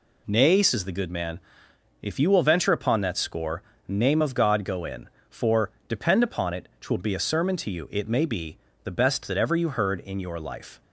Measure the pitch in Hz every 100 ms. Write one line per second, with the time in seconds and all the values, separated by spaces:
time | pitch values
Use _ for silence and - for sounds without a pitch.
0 | _ _ - 104 143 190 202 110 92 90
1 | 87 87 85 85 _ - - _ _ _
2 | 104 110 165 196 143 175 202 170 - 110
3 | 95 - - 85 80 85 _ _ - 98
4 | 127 151 151 123 107 104 98 92 80 60
5 | 60 _ _ - 117 113 104 _ _ 113
6 | - 202 233 - 92 90 - _ - 110
7 | 104 92 - 160 185 180 - 87 - 98
8 | 104 120 156 101 80 - _ _ 104 90
9 | 127 - - 92 120 170 165 120 98 98
10 | - 95 90 82 76 58 - - _